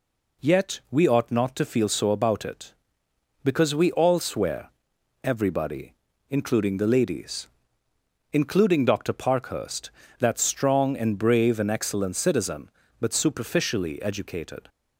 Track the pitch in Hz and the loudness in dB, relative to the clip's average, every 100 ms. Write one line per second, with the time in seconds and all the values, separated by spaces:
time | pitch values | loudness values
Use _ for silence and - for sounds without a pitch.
0 | _ _ _ _ 131 180 - - _ 131 | _ _ _ _ 2 2 0 -12 _ 2
1 | 170 120 - 117 127 - 156 117 104 - | 4 4 2 0 0 -2 -2 0 0 2
2 | 104 104 113 104 - - - _ _ _ | 0 2 0 0 -6 -12 -18 _ _ _
3 | _ _ _ _ 139 131 156 147 175 - | _ _ _ _ -2 2 0 2 2 4
4 | 170 175 - - 90 64 - _ _ _ | 2 2 -2 -2 -2 -2 -10 _ _ _
5 | _ _ 135 117 101 82 76 71 - _ | _ _ -4 0 0 0 -4 -8 -12 _
6 | _ _ _ 139 139 120 101 95 107 127 | _ _ _ -6 0 2 2 0 2 2
7 | 117 69 - - - _ _ _ _ _ | 2 -4 -10 -14 -14 _ _ _ _ _
8 | _ _ _ 147 147 180 208 165 123 107 | _ _ _ -2 2 2 4 4 2 2
9 | - - - 131 - 80 52 - - _ | -2 -2 0 -2 -2 -10 -8 -12 -14 _
10 | - _ 117 - - - 139 135 135 139 | -20 _ 0 2 -4 0 2 2 2 0
11 | 113 98 110 117 117 110 104 110 - 104 | -2 2 4 4 4 2 -2 -2 -4 -2
12 | 95 90 180 143 90 73 64 _ _ _ | -2 0 0 0 -2 -8 -12 _ _ _
13 | 117 - 160 - 117 175 - 107 85 71 | -4 0 -2 -2 -4 -2 -2 -4 -4 -4
14 | 104 101 90 90 76 71 - _ _ | -6 -6 -8 -10 -10 -14 -18 _ _